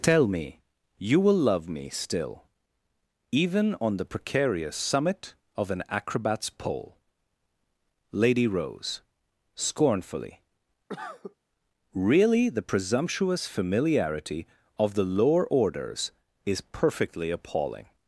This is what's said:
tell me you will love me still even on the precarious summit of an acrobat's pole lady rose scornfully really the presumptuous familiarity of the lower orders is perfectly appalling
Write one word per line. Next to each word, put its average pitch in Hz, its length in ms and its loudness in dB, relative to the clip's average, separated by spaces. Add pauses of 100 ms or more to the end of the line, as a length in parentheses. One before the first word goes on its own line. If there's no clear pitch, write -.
tell 165 260 6
me 82 340 -4 (360)
you 117 220 2
will 202 180 4
love 98 320 2
me 71 200 -8
still 71 560 -6 (840)
even 185 480 2
on 107 180 0
the 90 140 -6
precarious 98 640 0
summit - 600 -2 (200)
of 101 160 -2
an 92 180 -2
acrobat's 110 600 -2
pole - 480 -8 (1120)
lady 120 360 4
rose 76 540 -4 (520)
scornfully 85 880 -2 (1500)
really 208 560 4
the 110 160 -4
presumptuous 139 840 -2
familiarity 92 1000 -2 (320)
of 104 160 2
the 104 100 2
lower 117 400 4
orders 76 680 -2 (340)
is 98 160 -2
perfectly - 680 -2
appalling 69 600 -6 (180)